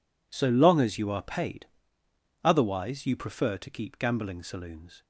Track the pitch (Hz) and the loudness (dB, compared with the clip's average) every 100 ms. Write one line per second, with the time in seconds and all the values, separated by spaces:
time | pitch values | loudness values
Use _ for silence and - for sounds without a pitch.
0 | _ _ _ - 135 120 165 165 117 95 | _ _ _ -2 2 6 8 6 2 0
1 | 101 101 - - 135 - - _ _ _ | -4 -4 -6 -6 -6 -8 -18 _ _ _
2 | _ _ _ _ 160 156 110 95 95 139 | _ _ _ _ 2 4 2 0 -4 -6
3 | 135 123 110 - 127 98 - - 104 - | -4 -4 -6 -2 -2 -2 -10 -10 -10 -4
4 | 123 117 104 87 82 92 87 80 87 - | -2 -2 -4 -8 -10 -10 -10 -14 -18 -20